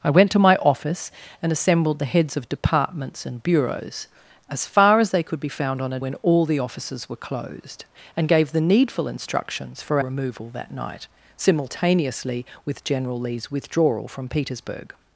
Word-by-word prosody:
I -, -, +2 dB
went 190 Hz, +6 st, +7 dB
to 205 Hz, -, +4 dB
my 190 Hz, -1 st, +9 dB
office 150 Hz, +1 st, 0 dB, 0.3 s
and 165 Hz, -, +1 dB
assembled 160 Hz, -1 st, +2 dB
the 145 Hz, -, -1 dB
heads 155 Hz, +1 st, +1 dB
of 130 Hz, -6 st, -6 dB
departments 155 Hz, -2 st, -1 dB
and 120 Hz, -2 st, -9 dB
bureaus, 155 Hz, -8 st, -1 dB, 0.4 s
as 140 Hz, -3 st, -3 dB
far 205 Hz, +2 st, +7 dB
as 220 Hz, -4 st, +2 dB
they 185 Hz, -, +3 dB
could 160 Hz, -1 st, -6 dB
be 150 Hz, -, -5 dB
found 135 Hz, -2 st, -3 dB
on 130 Hz, 0 st, -4 dB
a 130 Hz, -, -4 dB
when 135 Hz, +1 st, -5 dB
all 170 Hz, -1 st, +3 dB
the 155 Hz, -3 st, 0 dB
offices 125 Hz, -2 st, -7 dB
were -, -, -8 dB
closed, -, -, -10 dB, 0.3 s
and 160 Hz, -1 st, 0 dB
gave 155 Hz, -2 st, +4 dB
the 160 Hz, -1 st, +1 dB
needful 205 Hz, +11 st, +3 dB
instructions 60 Hz, +1 st, -6 dB
for 145 Hz, -2 st, 0 dB
removal 130 Hz, -4 st, -4 dB
that 120 Hz, -, -10 dB
night, -, -, -9 dB, 0.3 s
simultaneously 140 Hz, -6 st, 0 dB, 0.2 s
with 145 Hz, -, -7 dB
General 130 Hz, -4 st, -2 dB
Lee's 120 Hz, 0 st, -6 dB
withdrawal 150 Hz, +3 st, 0 dB
from 130 Hz, -2 st, -10 dB
Petersburg. 130 Hz, -4 st, -6 dB
145 Hz, 175 wpm, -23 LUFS, 130-165 Hz, 0.4 s, my